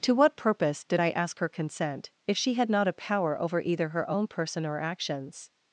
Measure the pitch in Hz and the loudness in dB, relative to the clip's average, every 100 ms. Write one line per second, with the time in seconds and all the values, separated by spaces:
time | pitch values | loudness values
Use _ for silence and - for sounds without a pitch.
0 | - 240 302 - 220 208 156 147 - 175 | 2 6 4 4 0 2 0 -2 0 2
1 | 170 - 175 - 165 - 156 - 156 135 | 2 0 -4 -4 -4 -4 -6 -4 -6 -6
2 | - _ - 202 262 240 233 202 190 - | -14 _ -2 0 0 2 2 4 2 -2
3 | - 202 165 147 170 170 - 170 160 170 | -2 0 2 0 0 0 0 0 0 -2
4 | 165 190 214 - 160 165 156 151 160 180 | 0 0 -2 -2 -4 -2 -4 -2 -4 -6
5 | - 143 135 - - _ _ | -6 -6 -8 -14 -20 _ _